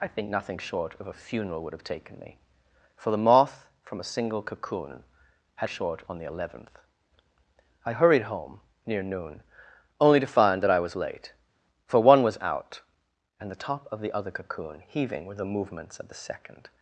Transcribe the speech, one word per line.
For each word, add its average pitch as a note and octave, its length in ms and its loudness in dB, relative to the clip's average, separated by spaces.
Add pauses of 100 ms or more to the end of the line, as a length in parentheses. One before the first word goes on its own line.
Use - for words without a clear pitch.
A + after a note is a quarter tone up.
I G3 40 -4
think G#2 240 -6
nothing G2 260 -4
short E2+ 420 -6
of F#2+ 60 -12
a F#2 80 -10
funeral F#2+ 500 -6
would D2+ 100 -8
have D#2+ 100 -14
taken - 360 -10
me, - 180 -16 (580)
for - 160 -4
the G#2+ 80 0
moth B2 480 6 (160)
from - 160 -10
a F2 100 -12
single A2 320 -4
cocoon D2+ 640 -10 (540)
had - 120 -4
short E2 440 -6
on F#2 80 -8
the E2 80 -12
eleventh. E2 540 -10 (1040)
I A#2 80 -4
hurried C#3 300 6
home F2+ 380 -10 (260)
near G#2+ 160 -2
noon, F#2 400 -8 (580)
only D3 200 8
to C3 60 -2
find G2 360 4
that G2 80 4
I F2+ 80 6
was F2 180 -4
late, - 360 -8 (520)
for A#2 180 4
one C3+ 180 10
was A2 200 2
out, D#2 400 -6 (580)
and G#2 100 -10
the F#2+ 140 -10
top C#3+ 260 -6
of G#2+ 120 -8
the A2 100 -4
other G2 200 -4
cocoon D#2 540 -10
heaving A#2 400 -4
with G2+ 120 -12
the G2+ 80 -4
movements F#2 540 -6
of - 100 -12
the - 120 -18
second. - 460 -14 (140)